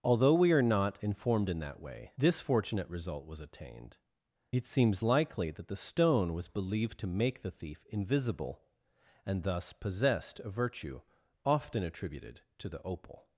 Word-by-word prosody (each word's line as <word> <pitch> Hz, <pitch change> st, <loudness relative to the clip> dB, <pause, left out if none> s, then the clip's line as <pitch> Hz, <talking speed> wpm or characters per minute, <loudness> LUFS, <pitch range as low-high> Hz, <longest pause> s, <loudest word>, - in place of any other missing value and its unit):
Although 125 Hz, +4 st, +6 dB
we 175 Hz, +1 st, +7 dB
are 150 Hz, -5 st, +7 dB
not 100 Hz, -3 st, +2 dB
informed 105 Hz, +1 st, +1 dB
in 90 Hz, -3 st, -2 dB
that 70 Hz, -3 st, -8 dB
way -, -, -13 dB
this 160 Hz, +4 st, +4 dB
fortunate 110 Hz, -, 0 dB
result 85 Hz, -4 st, -7 dB
was 80 Hz, 0 st, -12 dB
attained, -, -, -16 dB, 0.5 s
it 125 Hz, -1 st, 0 dB
seems 115 Hz, -, +3 dB
likely 115 Hz, -, +2 dB
that -, -, -14 dB
the 100 Hz, -, -6 dB
stone 130 Hz, -, +3 dB
was 85 Hz, +1 st, -6 dB
believed 105 Hz, +5 st, -3 dB
to 100 Hz, -, -4 dB
make 120 Hz, +8 st, 0 dB
the 95 Hz, -, -6 dB
thief 80 Hz, -2 st, -13 dB
invisible, 115 Hz, +3 st, -2 dB, 0.6 s
and 95 Hz, -2 st, -2 dB
thus 90 Hz, -2 st, -3 dB
possessed 110 Hz, +6 st, 0 dB
a 110 Hz, -, -9 dB
virtue 100 Hz, -, -4 dB, 0.4 s
often 145 Hz, -6 st, +1 dB
attributed 85 Hz, -1 st, -9 dB, 0.2 s
to -, -, -8 dB
the -, -, -11 dB
opal. -, -, -10 dB
105 Hz, 160 wpm, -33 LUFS, 90-125 Hz, 0.6 s, we